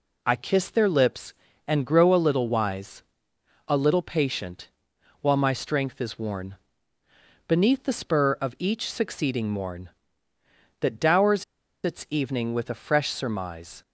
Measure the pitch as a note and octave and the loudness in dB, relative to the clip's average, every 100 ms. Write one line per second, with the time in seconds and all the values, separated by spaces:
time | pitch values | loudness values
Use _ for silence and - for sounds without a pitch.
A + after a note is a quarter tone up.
0 | _ _ - B2 - F#3+ F3+ - G#3 D3 | _ _ -2 -2 2 0 2 0 2 4
1 | B2 - - _ _ _ - D3+ B2+ D#3+ | 2 2 -20 _ _ _ -2 -2 2 4
2 | F3 F3+ D#3+ C3+ A#2+ A2+ G#2+ F#2+ G2 - | 6 6 4 2 0 0 0 -2 -10 -18
3 | _ _ _ _ _ _ - C#3+ C#3+ F3 | _ _ _ _ _ _ -2 2 4 2
4 | - E3 C#3 - F#2 F2+ - _ _ _ | 0 -2 -2 -2 -8 -12 -20 _ _ _
5 | _ _ C#3+ C#3 C3+ B2+ - D3 C3+ - | _ _ 0 2 2 0 -2 -2 -2 -4
6 | A#2 - A2 F#2+ F#2+ F#2+ _ _ _ _ | -8 -4 -6 -4 -8 -14 _ _ _ _
7 | _ _ _ _ - E3 G#3 C4+ - - | _ _ _ _ -2 2 2 2 -2 -6
8 | - D#3 C#3 C3+ C3+ - F#3 A3 - - | 0 2 2 0 -6 -4 -4 -4 -8 -6
9 | A3 - C#3+ A#2+ A2 G2+ F#2 F2+ F#2 _ | -6 -2 -4 -2 -2 -2 -4 -8 -14 _
10 | _ _ _ _ _ _ _ _ D3+ A2 | _ _ _ _ _ _ _ _ -4 0
11 | D#3 F3+ G#3 G3+ - _ _ _ - - | 2 4 4 0 -4 _ _ _ -8 -6
12 | - D3+ B2+ C3 A#2 A#2 A#2 A2+ - D3 | -6 -4 -2 -2 -2 -4 -4 -10 0 0
13 | - - B2 G#2 F2+ E2 E2+ - _ | 0 -6 -4 -4 -6 -10 -16 -20 _